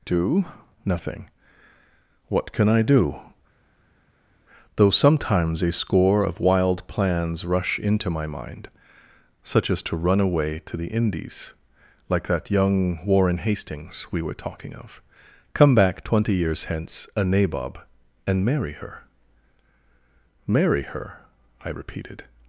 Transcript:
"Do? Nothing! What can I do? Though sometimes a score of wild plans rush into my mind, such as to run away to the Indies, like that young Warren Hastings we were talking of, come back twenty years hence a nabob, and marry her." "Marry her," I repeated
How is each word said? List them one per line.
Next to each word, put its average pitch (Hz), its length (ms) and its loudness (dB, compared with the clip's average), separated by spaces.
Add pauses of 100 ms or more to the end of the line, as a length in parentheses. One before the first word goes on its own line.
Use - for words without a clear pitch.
"Do? 110 400 2 (380)
Nothing! - 460 -4 (960)
What - 240 -2
can 107 160 2
I 113 140 4
do? 113 380 4 (1600)
Though 101 140 6
sometimes 87 720 2
a 87 100 2
score 95 520 2
of 87 160 -4
wild 92 480 2
plans 85 560 -2
rush 90 360 -2
into 104 300 0
my 78 160 -4
mind, 76 420 -10 (760)
such - 280 0
as 90 140 0
to - 120 -4
run 90 240 2
away 80 400 0
to - 160 -10
the 85 120 -6
Indies, - 680 -4 (540)
like 90 200 -2
that 85 220 -2
young 95 560 2
Warren 95 320 2
Hastings 82 760 -6
we 85 100 -4
were 80 120 -6
talking - 400 -12
of, - 280 -18 (520)
come 143 200 6
back 95 300 2
twenty 107 300 0
years 82 300 -2
hence - 520 -8
a 101 80 0
nabob, 87 540 0 (480)
and 95 180 0
marry 101 300 -2
her." - 300 -16 (1400)
"Marry 113 360 2
her," - 400 -12 (420)
I - 60 -6
repeated - 540 -12 (240)